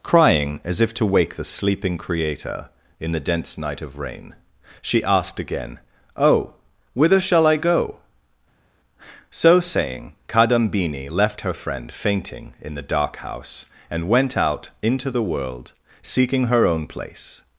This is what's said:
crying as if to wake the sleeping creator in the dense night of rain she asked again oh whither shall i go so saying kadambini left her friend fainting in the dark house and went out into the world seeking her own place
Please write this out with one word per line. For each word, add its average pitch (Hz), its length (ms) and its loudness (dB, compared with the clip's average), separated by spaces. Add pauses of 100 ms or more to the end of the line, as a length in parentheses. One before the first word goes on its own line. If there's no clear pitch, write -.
crying 78 600 4
as 87 180 -2
if 113 140 2
to 113 100 0
wake 92 300 2
the 76 80 -6
sleeping 98 540 0
creator 78 720 -4 (300)
in 80 120 -4
the 80 80 -2
dense 82 380 -2
night 76 260 -6
of 71 160 -12
rain 64 340 -10 (480)
she - 220 0
asked 95 360 0
again 65 380 -6 (400)
oh 123 380 2 (400)
whither 165 240 4
shall 170 260 4
i 156 100 4
go 160 440 -2 (1300)
so 170 300 6
saying 64 560 -4 (100)
kadambini 98 840 2
left 98 340 0
her 92 100 -2
friend 67 400 -8
fainting 71 680 -4
in 76 140 -8
the 73 80 -8
dark 76 340 -2
house - 500 -8 (220)
and 85 200 -4
went 127 280 2
out 78 340 -2 (120)
into 131 260 0
the 120 140 -2
world 67 480 -4 (320)
seeking 127 460 2
her 117 180 4
own 80 200 2
place - 560 -12 (160)